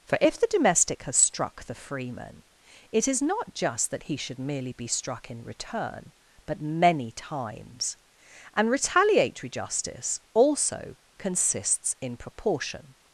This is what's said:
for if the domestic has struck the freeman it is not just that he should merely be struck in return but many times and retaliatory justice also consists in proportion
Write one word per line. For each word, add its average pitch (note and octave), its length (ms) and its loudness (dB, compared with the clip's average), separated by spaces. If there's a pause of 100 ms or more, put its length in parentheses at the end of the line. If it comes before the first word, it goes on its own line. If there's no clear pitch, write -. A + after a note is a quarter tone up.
for - 140 2
if D4+ 180 4
the A#4 100 4
domestic A3 540 4
has C#3 120 -6
struck - 500 2
the A#2+ 100 -8
freeman - 680 -10 (480)
it A3 160 2
is C4+ 140 0
not F#4 320 -2
just B2+ 380 -2
that - 120 -6
he D3 140 -2
should B2+ 220 -8
merely C3 340 -4
be A#2+ 140 -10
struck - 440 -6
in A#2 120 -12
return - 680 -8 (340)
but - 140 -6
many D#3 520 2
times - 840 -8 (580)
and A3+ 140 4
retaliatory C#4+ 800 4
justice - 680 -6 (140)
also - 600 2 (220)
consists - 840 -2
in - 140 -6
proportion - 800 -4 (180)